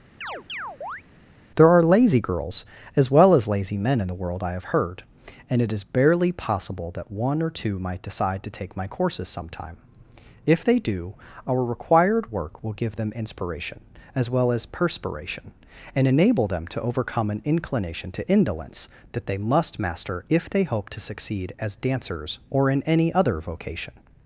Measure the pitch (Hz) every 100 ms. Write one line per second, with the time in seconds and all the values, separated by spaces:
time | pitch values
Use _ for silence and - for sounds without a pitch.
0 | - - 1077 - - - 1077 622 719 1077
1 | - - - - - - 160 175 165 196
2 | 247 127 - 87 73 - - - - -
3 | 131 143 190 160 107 101 95 101 107 135
4 | 92 90 90 90 92 92 - 156 87 92
5 | - _ - - - 123 113 110 - 127
6 | 143 175 180 175 - 98 - 90 85 87
7 | - 101 127 147 160 160 110 98 92 90
8 | - - 101 95 107 - 95 - 92 -
9 | 180 - 92 - 80 - 80 85 - -
10 | - - - - - 165 - 240 123 95
11 | 87 - - - - 131 120 117 - 165
12 | 180 226 208 104 78 - 110 104 113 107
13 | 107 117 110 - 90 78 - - - -
14 | - 135 120 127 123 120 - - 175 -
15 | - 76 78 - - - - - - 139
16 | 131 135 202 208 104 87 87 - 120 123
17 | 120 - 107 104 147 165 - 123 90 82
18 | 92 - - 202 139 78 69 - - -
19 | - 117 - 98 107 147 156 - 95 82
20 | - 90 - 165 - 196 185 110 - -
21 | - 104 - 104 92 - 110 - 127 131
22 | - 82 76 - - 135 135 135 151 165
23 | 165 180 170 80 82 80 - 76 - -
24 | _ _